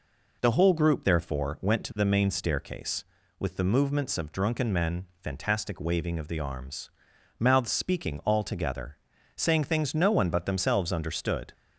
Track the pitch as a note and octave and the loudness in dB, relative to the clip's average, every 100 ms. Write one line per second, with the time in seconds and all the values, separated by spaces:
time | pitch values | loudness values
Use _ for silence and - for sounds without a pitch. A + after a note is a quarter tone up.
0 | _ _ _ _ A#2+ A#2 F#3+ D#3 D#3 C3+ | _ _ _ _ 0 6 4 6 4 4
1 | - F2 - D2 C#2+ D#2 F#2+ A2+ - G#2 | 4 2 2 -2 -2 -2 0 0 -2 0
2 | G2+ G2 G2 - E2 C#2+ - A1+ - - | 2 4 2 0 -2 -2 -4 -10 -8 -8
3 | - _ _ _ F#2+ - F#2 B2 C#3 C#3+ | -10 _ _ _ -6 0 2 2 2 -2
4 | C#3 - D#2 - G2+ A#2+ A#2+ F2+ E2 E2+ | -4 -6 -4 -2 -2 0 0 0 0 -2
5 | F#2 _ - C#2 - G#2+ - F2+ D#2+ E2+ | -8 _ -10 -6 -4 -4 -4 -4 -2 0
6 | E2+ E2+ D#2 D#2+ C#2 C2 C2 - - _ | -2 -4 -4 -6 -4 -6 -10 -12 -16 _
7 | _ _ _ _ A#2+ C3 A#2+ - - F3+ | _ _ _ _ 2 2 2 -6 -2 -2
8 | - D2 - G#2+ G#2 F#2 D2 C2 B1 - | -2 -4 0 0 -2 -4 -4 -4 -8 -12
9 | _ _ _ - - D#3+ C#3+ D#3 D3 D3+ | _ _ _ -4 0 2 2 0 0 0
10 | F#3 F#3 F2+ F2 - F#2+ C3+ A2+ E2 F2 | 2 2 2 0 0 -2 0 0 0 -2
11 | D#2 - - D2+ A#1+ _ _ | -2 -4 -4 -4 -6 _ _